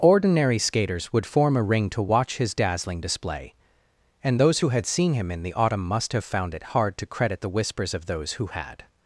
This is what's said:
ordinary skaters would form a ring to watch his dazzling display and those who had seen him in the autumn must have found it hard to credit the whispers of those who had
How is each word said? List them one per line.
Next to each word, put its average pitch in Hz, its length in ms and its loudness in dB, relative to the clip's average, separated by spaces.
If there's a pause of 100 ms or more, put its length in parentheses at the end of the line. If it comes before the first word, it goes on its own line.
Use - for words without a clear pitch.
ordinary 170 560 6
skaters 95 560 -2
would 110 140 2
form 147 280 2
a 123 60 2
ring 107 300 2
to 117 100 -4
watch 110 360 0
his 117 180 -2
dazzling 90 460 -2
display 78 520 -6 (720)
and 123 160 2
those 156 220 4
who - 100 2
had 120 180 0
seen 175 260 0
him 101 160 -2
in 85 140 -6
the 87 120 -6
autumn 113 300 0
must 101 280 -2
have 110 100 0
found 90 320 -4
it 78 80 -10
hard 104 360 -2
to 107 60 -6
credit 104 380 -4
the 101 80 -4
whispers 101 460 -2
of 85 100 -6
those 80 280 -4
who 113 120 -4
had - 400 -10 (220)